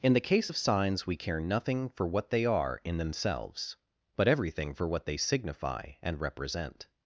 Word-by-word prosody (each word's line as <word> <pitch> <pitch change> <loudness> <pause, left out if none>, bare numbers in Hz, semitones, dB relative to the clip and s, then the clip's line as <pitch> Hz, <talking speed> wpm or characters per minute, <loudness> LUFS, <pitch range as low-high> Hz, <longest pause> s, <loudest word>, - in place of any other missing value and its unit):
In 130 -1 +8
the 125 -1 +4
case 200 +2 +5
of 170 - -5
signs 100 -3 +2
we 90 - 0
care 80 +1 -3
nothing 125 +9 0
for 100 -7 -2
what 100 +4 -1
they 120 -1 +3
are 65 - +2
in 85 0 -2
themselves, 80 -1 -3 0.4
but - - +5
everything 80 -3 +2
for 85 +5 -2
what 85 -1 -3
they 75 - -2
signify 65 -3 -1
and 80 -3 -3
represent. 75 -4 -5
90 Hz, 185 wpm, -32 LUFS, 80-115 Hz, 0.4 s, In